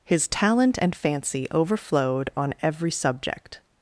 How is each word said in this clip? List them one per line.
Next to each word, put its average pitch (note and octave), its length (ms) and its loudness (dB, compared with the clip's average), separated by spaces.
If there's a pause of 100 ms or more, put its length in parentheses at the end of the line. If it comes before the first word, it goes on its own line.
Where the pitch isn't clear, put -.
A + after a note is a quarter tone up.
His E3+ 240 2
talent B3 520 4
and F3 160 0
fancy C#3 580 -4
overflowed C#3+ 840 0
on C#3+ 260 -2
every D#3+ 300 -2
subject. - 680 -4 (220)